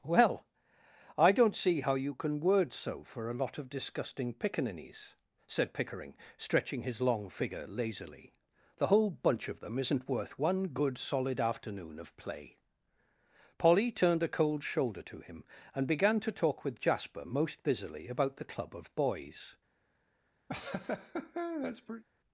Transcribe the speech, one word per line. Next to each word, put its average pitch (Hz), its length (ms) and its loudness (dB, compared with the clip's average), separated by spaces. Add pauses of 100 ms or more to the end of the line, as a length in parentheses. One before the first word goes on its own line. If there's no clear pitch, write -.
"Well, 170 440 4 (680)
I 165 140 10
don't 214 240 6
see 175 260 2
how 135 120 2
you 135 220 -2
can 151 240 -2
word 175 340 2
so 78 300 -6
for 113 260 -6
a 120 60 -4
lot 127 240 -4
of 131 100 -10
disgusting 127 640 -6
pickaninnies," 107 800 -4 (340)
said - 280 -2
Pickering, 87 420 -6 (200)
stretching 135 440 0
his 117 180 -4
long 113 300 0
figure 90 380 -6
lazily. 98 680 -8 (440)
"The 143 100 0
whole 214 240 4
bunch 131 360 0
of - 120 -8
them 113 180 -6
isn't 131 320 0
worth - 300 -4
one 190 300 0
good 139 280 0
solid 131 420 -2
afternoon 98 600 -4
of - 180 -14
play." 73 400 -10 (1000)
Polly 190 320 6
turned 175 320 4
a 165 40 -2
cold 151 360 0
shoulder 113 400 -2
to - 160 -12
him, - 260 -14 (300)
and 135 120 0
began 190 340 4
to 226 100 -2
talk - 320 0
with 127 160 -4
Jasper 110 440 -2
most 139 380 -4
busily 92 460 -4
about 135 300 -2
the - 120 -10
club - 260 -8
of - 200 -12
boys. 92 600 -4 (2750)